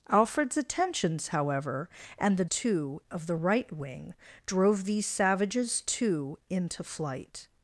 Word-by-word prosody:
Alfred's 250 Hz, +7 st, +4 dB
attentions, 285 Hz, -, 0 dB
however, 145 Hz, -1 st, -2 dB, 0.3 s
and 200 Hz, -1 st, +3 dB
the 190 Hz, -, +2 dB
too 165 Hz, -, -1 dB
of 170 Hz, -3 st, -8 dB
the 170 Hz, -1 st, -1 dB
right 190 Hz, +8 st, +1 dB
wing, 140 Hz, +3 st, -10 dB, 0.3 s
drove 195 Hz, +1 st, +3 dB
these 210 Hz, 0 st, 0 dB
savages, 205 Hz, +6 st, +2 dB
too, 160 Hz, -, -1 dB
into 180 Hz, -1 st, -3 dB
flight. 150 Hz, -6 st, -8 dB
185 Hz, 125 wpm, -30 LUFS, 155-210 Hz, 0.3 s, Alfred's